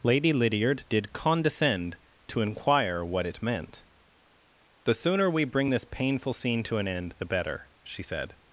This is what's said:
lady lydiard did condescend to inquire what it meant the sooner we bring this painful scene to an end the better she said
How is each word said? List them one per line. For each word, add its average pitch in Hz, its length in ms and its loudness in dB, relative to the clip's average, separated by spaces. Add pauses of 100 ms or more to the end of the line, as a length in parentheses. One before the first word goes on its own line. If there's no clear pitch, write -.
lady 143 300 4
lydiard 117 560 2
did 104 240 0
condescend 147 840 0 (300)
to - 140 -2
inquire 107 640 2
what 87 220 -2
it 82 140 -8
meant 110 420 -4 (1000)
the 120 80 4
sooner 190 360 2
we 160 140 2
bring 135 280 0
this 127 140 0
painful 131 480 -2
scene 117 320 -2
to 110 140 -2
an 98 100 0
end 90 300 -4
the - 80 -6
better 85 420 -4 (160)
she - 180 -12
said 78 340 -8 (180)